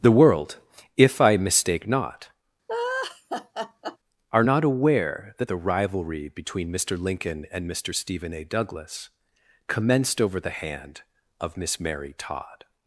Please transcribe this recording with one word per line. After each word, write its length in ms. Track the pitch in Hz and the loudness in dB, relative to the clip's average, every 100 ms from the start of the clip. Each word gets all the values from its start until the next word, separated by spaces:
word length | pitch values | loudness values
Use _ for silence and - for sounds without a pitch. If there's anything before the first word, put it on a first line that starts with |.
The 80 | 120 | 8
world, 460 | 113 156 82 76 - _ - _ - | 8 8 6 -4 -12 _ -20 _ 6
if 240 | 131 - | 6 8
I 160 | 117 104 | 6 6
mistake 500 | 95 - - 85 104 | 4 2 2 -2 0
not, 420 | 131 73 - - _ _ _ - 466 494 523 - - _ - - - 220 _ - - _ _ _ | -2 -2 -10 -20 _ _ _ -8 -4 -4 -4 -8 -12 _ -10 -8 -10 -10 _ -16 -16 _ _ _
are 120 | 113 | 2
not 200 | 117 143 | 4 4
aware 720 | 156 127 147 135 80 - - - | 2 2 2 2 0 -6 -14 -8
that 100 | 123 | -4
the 80 | |
rivalry 760 | 92 90 90 101 98 82 78 73 | -2 0 0 0 -2 -4 -8 -8
between 440 | 76 78 95 85 | -12 -8 -6 -4
Mister 260 | 90 - 90 | -4 -4 -4
Lincoln 480 | 92 95 87 78 76 | -4 -4 -6 -8 -8
and 160 | 92 87 | -8 -6
Mister 240 | 85 - | -8 -6
Stephen 420 | 82 - 90 87 | -8 -6 -8 -8
A. 100 | 82 | -10
Douglas 680 | 76 110 110 80 76 - - _ _ _ _ _ - | -6 -4 -4 -8 -12 -16 -16 _ _ _ _ _ -6
commenced 520 | - 110 131 131 - | -2 2 2 2 0
over 200 | 107 92 | 0 0
the 180 | 85 - | -6 -8
hand 440 | 80 71 69 73 _ _ _ _ | -8 -8 -12 -20 _ _ _ _
of 160 | - - | -10 -6
Miss 220 | 87 - | -6 -4
Mary 380 | 82 73 71 - | -6 -6 -10 -12
Todd. 460 | - 73 - - - _ | -10 -8 -10 -18 -20 _